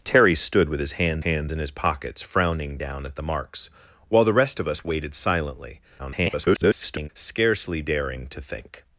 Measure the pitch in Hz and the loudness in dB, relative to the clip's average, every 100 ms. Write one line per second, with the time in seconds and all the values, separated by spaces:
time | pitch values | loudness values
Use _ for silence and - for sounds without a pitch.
0 | - 131 104 78 - 101 78 73 71 - | 6 6 8 4 2 2 2 0 -2 0
1 | 85 78 82 78 73 80 76 - 85 73 | 0 0 0 -2 -2 -4 -6 -2 -4 -4
2 | - - - 95 87 80 71 69 69 69 | -8 -10 -2 0 2 0 -6 -8 -8 -8
3 | 67 67 76 76 65 - - - - _ | -10 -8 -4 -4 -6 -12 -12 -16 -20 _
4 | _ 110 110 107 139 - 80 76 82 80 | _ 4 6 4 2 0 -2 -4 -2 -4
5 | 76 - - 87 73 67 62 - _ - | -4 -2 0 0 -2 -8 -16 -18 _ -14
6 | 67 69 85 73 - - 98 - - - | -10 -2 -2 0 2 4 4 2 -2 -6
7 | 76 - - - 113 107 - 82 76 73 | -8 -4 -4 2 2 2 -2 -4 -2 -2
8 | 69 64 64 76 - 53 - - _ | -2 -6 -10 -12 -10 -12 -12 -20 _